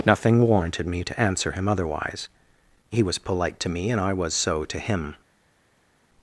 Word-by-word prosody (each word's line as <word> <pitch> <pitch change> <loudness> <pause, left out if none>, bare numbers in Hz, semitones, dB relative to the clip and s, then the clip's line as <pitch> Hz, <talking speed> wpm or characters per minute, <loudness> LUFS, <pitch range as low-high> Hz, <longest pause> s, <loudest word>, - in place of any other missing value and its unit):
"Nothing 115 +2 +6
warranted 85 -5 +2
me 90 0 -3
to 120 - -5
answer 95 -6 +2
him 95 +1 -4
otherwise; 90 -7 -2 0.6
he 115 +2 +2
was 90 -4 -1
polite 90 -4 -3
to - - -2
me 90 +6 -2
and 110 -4 +1
I 95 +1 0
was 90 -4 -2
so 80 -1 +1
to - - -6
him." 75 -2 -4
90 Hz, 175 wpm, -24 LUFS, 85-105 Hz, 0.6 s, Nothing